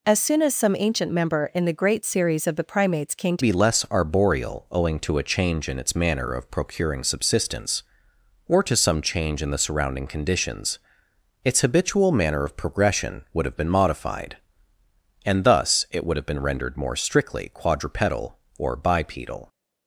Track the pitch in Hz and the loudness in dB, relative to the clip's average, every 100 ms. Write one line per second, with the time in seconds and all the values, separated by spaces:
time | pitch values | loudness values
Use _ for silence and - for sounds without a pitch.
0 | - 214 - 302 302 - 214 190 208 226 | 4 2 2 2 2 2 0 2 0 0
1 | 165 170 165 156 147 175 175 160 190 220 | -2 0 0 0 -2 0 -2 2 0 0
2 | - 190 170 156 - 156 156 208 196 160 | -2 0 2 0 -2 -4 -4 0 0 0
3 | 143 - 180 175 117 92 107 - - 101 | -4 -4 -2 2 2 4 4 2 0 0
4 | 80 92 101 135 107 - _ 90 85 78 | 2 4 4 2 -2 -10 _ 0 0 0
5 | - 73 - - 90 82 73 65 64 85 | 0 -2 0 0 0 0 -4 -6 -4 0
6 | 85 69 62 64 - - 73 - 80 67 | 0 0 -4 -6 -6 -6 -6 -2 -2 -2
7 | 65 67 - 113 - - - - _ _ | -4 -4 0 0 0 -6 -4 -6 _ _
8 | _ _ _ _ - 175 - 117 - 80 | _ _ _ _ 2 2 2 0 2 0
9 | - 90 78 73 73 71 - 76 69 65 | -2 -4 -4 -4 -4 -2 -2 -2 -2 -4
10 | 69 78 76 92 - 52 - - _ _ | -8 -6 -2 0 -2 -6 -8 -8 _ _
11 | _ _ _ _ 127 - - 151 - 202 | _ _ _ _ -2 2 4 2 2 2
12 | 190 131 78 73 73 - 85 95 101 - | 4 4 2 0 -2 -4 -6 2 2 2
13 | 58 50 - 82 69 - 80 95 92 76 | -6 -10 -6 -2 -2 -2 0 2 2 0
14 | - - - - _ _ _ _ _ _ | -6 -8 -10 -16 _ _ _ _ _ _
15 | _ _ 104 95 110 90 - - - 87 | _ _ 0 4 6 6 4 -2 -2 -4
16 | 85 76 71 76 69 67 62 69 67 62 | -2 -4 -2 -2 -2 -2 -6 -6 -6 -4
17 | - 151 - - 50 - 87 76 76 - | 0 0 0 -8 -10 -4 0 0 -2 -2
18 | 101 60 58 - _ - 69 64 90 85 | -2 -2 -8 -14 _ -6 -4 -2 0 0
19 | 76 65 60 58 - _ _ _ | -2 -10 -12 -12 -14 _ _ _